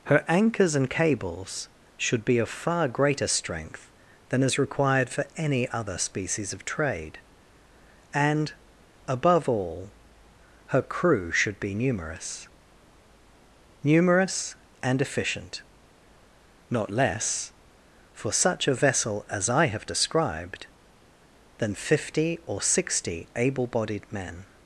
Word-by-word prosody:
Her 145 +1 +4
anchors 195 -1 +4
and 135 -2 +2
cables 95 - -1 0.3
should 120 -4 0
be 125 -2 +4
of 115 -2 0
far 165 -1 -1
greater 140 +3 +1
strength 80 -7 -3 0.4
than 130 - +2
is 130 -2 +3
required 135 -2 +2
for 140 +2 -3
any 135 -6 0
other 105 -5 -5
species 95 +2 -3
of - - -14
trade, 80 -2 -3 0.9
and, 150 +1 +2 0.5
above 160 +5 +3
all, 95 +2 -3 0.7
her - - +2
crew 85 -2 +1
should 105 +2 +2
be 100 -1 -5
numerous 105 -10 -4 1.4
numerous 180 +5 +4 0.3
and 130 +1 +1
efficient, 140 - -3 1.1
not - - -2
less, - - 0 0.6
for - - -6
such - - +3
a - - +3
vessel 105 0 +2
as 100 -2 -1
I - - +5
have - - -7
described, - - -1 0.9
than 110 -4 -2
fifty 155 - 0
or 100 -1 -6
sixty 85 0 +1
able 125 +1 +1
bodied 110 -4 -4
men. 90 -2 -10
125 Hz, 115 wpm, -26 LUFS, 100-145 Hz, 1.4 s, I